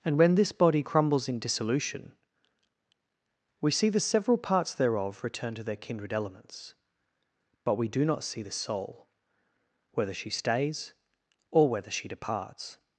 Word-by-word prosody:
And 155 Hz, -3 st, +1 dB
when 170 Hz, +2 st, +8 dB
this 210 Hz, +1 st, +4 dB
body 160 Hz, -4 st, +4 dB
crumbles 150 Hz, -3 st, +2 dB
in 120 Hz, -2 st, -3 dB
dissolution, 120 Hz, +3 st, -2 dB, 1.5 s
we 150 Hz, -, +3 dB
see 215 Hz, +9 st, +4 dB
the 215 Hz, 0 st, +2 dB
several 220 Hz, +3 st, +3 dB
parts 190 Hz, -5 st, 0 dB
thereof 105 Hz, -7 st, -1 dB
return 120 Hz, -1 st, -5 dB
to 115 Hz, -, -10 dB
their 110 Hz, -1 st, -5 dB
kindred 105 Hz, -1 st, -10 dB
elements, 105 Hz, -3 st, -7 dB, 0.9 s
but -, -, +2 dB
we 120 Hz, -1 st, -1 dB
do 130 Hz, +6 st, 0 dB
not 155 Hz, 0 st, 0 dB
see 115 Hz, -, -5 dB
the 100 Hz, -3 st, -10 dB
soul, -, -, -5 dB, 0.9 s
whether -, -, -2 dB
she -, -, -8 dB
stays 140 Hz, +5 st, -1 dB, 0.6 s
or 155 Hz, -4 st, +7 dB
whether -, -, -5 dB
she -, -, -3 dB
departs. -, -, -8 dB
135 Hz, 150 wpm, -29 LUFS, 115-160 Hz, 1.5 s, when